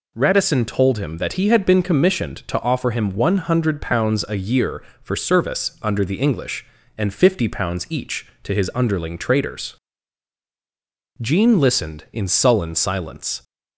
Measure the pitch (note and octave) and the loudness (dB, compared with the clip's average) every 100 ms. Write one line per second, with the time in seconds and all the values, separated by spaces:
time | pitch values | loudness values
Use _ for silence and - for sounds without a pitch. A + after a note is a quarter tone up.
0 | _ A2+ C#3+ G3 - C3+ A2+ - C3 A2 | _ -2 2 2 2 0 0 2 2 2
1 | D#2+ E2 F2 - G3+ A3+ F#3 F#3 F3+ D3+ | -4 -4 -4 0 2 4 4 2 4 2
2 | F3 - D2+ - - - A#2+ B2+ B2+ A2+ | 2 0 -6 -8 -6 -2 0 0 0 0
3 | G#2 G2 C#3 G3 E3 E3 D#3+ D3 - A#2 | -2 0 2 0 2 0 0 -2 -2 0
4 | A2 G#2+ - G#2 F#2+ B2+ F#2 C#2+ - - | 2 0 -2 -4 0 0 0 -4 -14 -20
5 | - G2 - F3+ E2+ - - - A2 G#2 | -6 -6 2 0 0 -6 -8 -6 -2 0
6 | F#2 F2+ C#3+ F#2+ C#2 - - _ _ - | -2 0 -2 -2 -6 -12 -14 _ _ -4
7 | G#2+ - F#3 F#3+ A#2 - F2+ F2 - D#3 | -4 2 2 2 -4 -2 -4 -4 -6 -8
8 | - - - _ - G2+ F#2 A#2+ B2 F#2+ | -6 -10 -12 _ -4 -2 -2 0 0 0
9 | E2 F2 - C#3 C3+ - - - _ _ | -4 -6 0 0 0 -8 -14 -14 _ _
10 | _ _ _ _ _ _ _ _ _ _ | _ _ _ _ _ _ _ _ _ _
11 | _ - A2+ E3+ A#3 G#3 C3+ - D#2 D2+ | _ -10 0 4 4 6 4 2 -4 -10
12 | - A2+ F#2+ - B2+ A2+ E2 E2 - F#2+ | -10 -6 -2 2 4 4 0 -2 -2 -2
13 | D#2 - - - _ _ _ | -6 -8 -10 -10 _ _ _